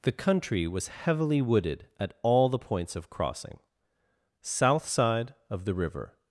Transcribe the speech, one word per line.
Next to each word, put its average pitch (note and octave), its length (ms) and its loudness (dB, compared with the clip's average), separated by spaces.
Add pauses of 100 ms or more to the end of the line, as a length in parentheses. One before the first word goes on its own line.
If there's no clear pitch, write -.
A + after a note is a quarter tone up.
The C3 80 2
country A#2+ 560 0
was F2+ 200 -4
heavily D#3 540 0
wooded G#2 460 2 (120)
at G2+ 240 -4
all B2+ 260 6
the B2+ 100 0
points F2 360 -4
of F2 140 -8
crossing, - 500 -6 (840)
south C3+ 460 0
side A#2 480 0 (140)
of F#2 160 -6
the G2 100 0
river. D#2 420 -4 (120)